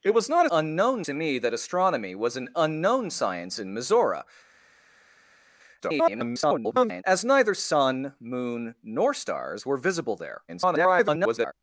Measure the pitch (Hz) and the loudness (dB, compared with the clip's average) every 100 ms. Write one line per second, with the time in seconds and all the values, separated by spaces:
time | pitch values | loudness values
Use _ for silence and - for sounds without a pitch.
0 | 190 226 220 330 330 165 156 160 233 254 | 4 2 4 4 4 4 2 2 2 0
1 | 151 143 160 131 117 113 - 180 185 139 | -4 -4 -2 0 0 -2 -2 2 2 2
2 | 98 95 117 123 123 170 156 156 185 262 | -4 -2 -4 -2 -6 0 0 2 0 0
3 | 202 - 107 90 90 101 95 104 123 226 | -2 -2 -2 -2 -8 -8 -6 -6 2 2
4 | 160 80 - - _ _ _ _ _ _ | 4 -2 -8 -20 _ _ _ _ _ _
5 | _ _ _ _ _ _ - _ 180 151 | _ _ _ _ _ _ -20 _ -4 0
6 | 330 240 - 120 - - 220 247 240 90 | 0 0 -4 0 0 0 0 0 0 -2
7 | - 185 233 269 254 190 - 151 131 131 | 0 0 4 2 2 -2 0 2 2 0
8 | 135 - 117 127 123 120 117 117 110 117 | -6 -10 -8 -6 -4 -6 -8 -12 -8 -2
9 | 233 - - 76 64 95 127 139 170 170 | 0 -2 -6 -6 -6 -8 -4 -2 0 -2
10 | 120 98 76 - - 175 185 156 180 180 | -4 -6 -8 -12 -14 -2 0 4 4 6
11 | 196 151 185 117 85 - | 4 2 0 0 -4 -4